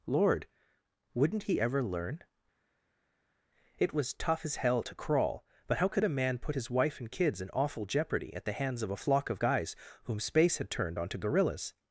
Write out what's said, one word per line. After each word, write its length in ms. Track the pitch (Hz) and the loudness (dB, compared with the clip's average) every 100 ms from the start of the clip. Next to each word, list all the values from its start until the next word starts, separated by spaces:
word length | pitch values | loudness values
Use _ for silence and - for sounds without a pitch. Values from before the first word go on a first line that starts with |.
| - | 0
Lord, 400 | 139 196 85 - _ _ _ _ _ _ | 4 4 2 -2 _ _ _ _ _ _
wouldn't 300 | 120 156 208 | 2 2 2
he 180 | - 185 | 0 0
ever 220 | 117 135 | 2 0
learn? 400 | 117 90 87 156 - _ _ _ _ _ _ _ _ _ _ _ _ _ _ _ | 0 -2 -4 -6 -12 _ _ _ _ _ _ _ _ _ _ _ _ _ _ _
It 140 | 170 | 0
was 220 | 156 131 | 0 -4
tough 320 | - - 160 151 | -2 0 0 -2
as 100 | - | 0
hell 260 | 127 123 | 0 0
to 120 | - - | -2 -8
crawl, 480 | - 147 85 - _ _ - | 0 2 2 -2 _ _ -2
but 100 | 120 | 0
how 100 | 190 | 2
could 160 | - | 2
a 60 | 208 | 0
man 280 | 135 131 123 | 0 0 -2
put 180 | - | -2
his 160 | 139 117 | -4 0
wife 300 | 123 147 - | 2 2 0
and 120 | 117 | -10
kids 300 | - 175 95 | 0 0 0
in 80 | 95 | -4
awful 340 | - 143 - | 0 -2 -2
jeopardy 480 | 101 139 160 85 - | -2 -2 0 -2 -2
at 100 | - | -6
the 80 | - | -6
hands 300 | - 135 123 | -4 -4 -2
of 80 | 104 | -4
a 60 | 98 | -2
flock 320 | - 139 - | 2 2 2
of 120 | 101 | 0
guys 360 | 123 135 82 - - - | 2 2 -2 -10 -18 -14
whom 160 | - 107 | -6 -4
space 380 | - 160 170 - | 2 4 4 2
had 140 | - | -4
turned 280 | - 85 85 | -2 -2 -2
onto 200 | 87 95 | -4 -2
gorillas? 560 | 104 160 165 78 - _ _ | 0 2 0 -2 -10 _ _